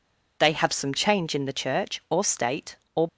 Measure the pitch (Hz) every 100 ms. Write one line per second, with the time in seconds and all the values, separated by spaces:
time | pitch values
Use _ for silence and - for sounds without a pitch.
0 | _ _ _ _ 151 147 160 - 139 135
1 | - 208 160 147 135 - 131 151 208 -
2 | _ 165 208 - 120 143 - - _ -
3 | 170